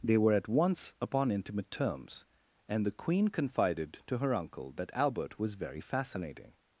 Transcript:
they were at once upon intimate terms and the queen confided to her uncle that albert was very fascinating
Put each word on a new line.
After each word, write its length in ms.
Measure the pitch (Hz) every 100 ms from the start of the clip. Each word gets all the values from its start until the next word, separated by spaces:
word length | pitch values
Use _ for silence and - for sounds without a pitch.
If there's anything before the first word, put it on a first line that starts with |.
they 140 | 113 110
were 160 | 107
at 140 | 104 104
once 480 | 123 180 180 - _
upon 320 | 117 135 135
intimate 380 | 101 95 104 -
terms 560 | - 131 69 55 - - _ _ _ -
and 180 | 107
the 120 | 101 -
queen 300 | - 180 208
confided 720 | 185 139 - 95 82 78 - -
to 100 | 123
her 160 | 135
uncle 380 | 113 85 - 67
that 160 | 71 90
albert 460 | - 139 85 71 -
was 140 | 110
very 280 | 101 78 71
fascinating 720 | - 131 135 95 82 64 - _ _ _